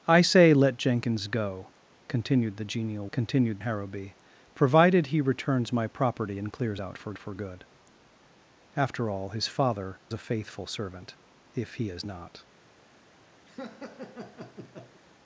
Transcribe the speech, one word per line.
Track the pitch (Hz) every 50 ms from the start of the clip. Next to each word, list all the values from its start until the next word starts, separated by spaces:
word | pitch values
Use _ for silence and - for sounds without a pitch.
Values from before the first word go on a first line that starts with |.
| _
"I | - 165 175
say | 175 - - 190 175 165 151
let | 139 135 135 120
Jenkins | - - 135 123 120 - 123 113 107 101
go," | 104 107 120 107 98 95 95 92 - _ _ _ _ _ _ _
continued | - - 120 107 - 143 127 113 110 98
the | 101 110
genial | 104 - 117 110 110 107 104 101 98
continued | - - 117 - - 139 120 113 107 98
Harrowby, | 98 120 110 104 101 98 98 101 98 98 - _ _ _ - - - _ _
"provided | - 147 127 135 160 170 185 185 180 156
he | 131 147 156
returns | 139 135 123 - - - 135 127 120 -
my | 123 117 113
property | 107 - - 139 120 - - 113 98 101
and | 98 101 104
clears | - - 127 113 101 101
out | 98 92 92
for | - - 110 101
for | - - 113
good. | 101 90 104 95 90 90 - _ _ _ _ _ _ _ _ _ _ _ _ _ _ _ _ _ _ _ _ _ _
After | 143 139 127 - - 120 110
all, | 101 95 95 95
his | 104 113 -
father | - - - 139 127 113 101 95 95 92 - _ _
a | 113 107
faithful | - - 123 110 101 - - - 92
servant, | - - - 107 92 90 90 92 - - _ _ _ _ _ _ _ _
if | 127 110 - -
he | - 113 101
is | 87 87 101
not." | 104 95 87 85 85 - - - _ _ _ _ _ _ _ _ _ _ _ _ _ _ _ _ _ _ _ _ _ - - 269 - - - 285 - - - 233 - - 247 185 - - - - - - - - - - 170 - - _ _ _ _ _ _ _